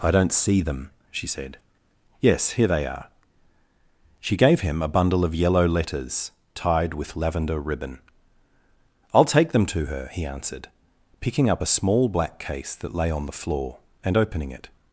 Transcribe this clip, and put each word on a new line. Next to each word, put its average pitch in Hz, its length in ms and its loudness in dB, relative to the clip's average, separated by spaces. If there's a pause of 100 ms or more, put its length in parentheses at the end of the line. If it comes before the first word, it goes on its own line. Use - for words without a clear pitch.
"I 82 80 2
don't 92 220 4
see 98 280 2
them," 69 300 -6 (200)
she - 160 -8
said, 67 300 -10 (600)
"yes, 104 320 2
here 117 160 2
they 78 200 0
are." 65 220 -12 (1080)
She - 160 -2
gave 139 260 4
him 80 200 -2
a 80 60 -2
bundle 90 360 4
of 80 120 -2
yellow 87 320 4
letters, 80 640 -4 (240)
tied 82 380 0
with 76 220 -8
lavender 80 440 -2
ribbon. 69 400 -6 (1120)
"I'll 139 120 8
take 160 260 2
them 110 160 4
to 80 180 -2
her," 65 260 -8
he 85 140 -6
answered, 67 440 -10 (500)
picking 127 300 0
up 90 140 0
a 90 60 -2
small 113 420 2
black 85 300 -4
case - 380 -10
that - 180 -10
lay 82 160 0
on 73 160 -4
the 71 60 -8
floor, 69 460 -6 (260)
and 92 120 2
opening 85 340 0
it. - 180 -16 (240)